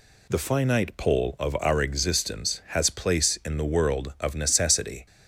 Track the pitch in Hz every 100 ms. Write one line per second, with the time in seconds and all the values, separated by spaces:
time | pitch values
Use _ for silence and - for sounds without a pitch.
0 | - - _ 87 - 135 131 120 90 -
1 | - 67 62 - 73 69 78 76 69 69
2 | 87 87 - 52 - - - 82 82 -
3 | 95 87 - - 78 76 76 82 78 67
4 | 65 - 73 78 73 - 85 - - -
5 | - -